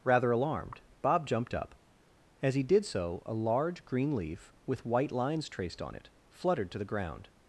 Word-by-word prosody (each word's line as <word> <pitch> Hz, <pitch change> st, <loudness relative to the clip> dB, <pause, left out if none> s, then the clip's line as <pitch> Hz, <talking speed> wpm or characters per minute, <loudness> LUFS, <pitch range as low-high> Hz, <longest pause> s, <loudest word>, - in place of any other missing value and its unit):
Rather 125 Hz, -1 st, +6 dB
alarmed, 115 Hz, -, 0 dB, 0.2 s
Bob 175 Hz, -5 st, +4 dB
jumped 120 Hz, -1 st, -1 dB
up. -, -, -5 dB, 0.6 s
As 135 Hz, -1 st, +3 dB
he 140 Hz, -, +3 dB
did 200 Hz, +10 st, +6 dB
so 85 Hz, -, -3 dB
a 110 Hz, -, -5 dB
large 135 Hz, +10 st, +1 dB
green 135 Hz, +3 st, +1 dB
leaf 85 Hz, -, -6 dB
with 130 Hz, -1 st, -3 dB
white 120 Hz, +5 st, +2 dB
lines 140 Hz, +5 st, 0 dB
traced 90 Hz, -3 st, -6 dB
on -, -, -7 dB
it -, -, -15 dB, 0.2 s
fluttered 175 Hz, -, 0 dB
to -, -, -6 dB
the 105 Hz, -, -3 dB
ground. 95 Hz, -7 st, -5 dB
125 Hz, 185 wpm, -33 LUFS, 110-140 Hz, 0.6 s, Rather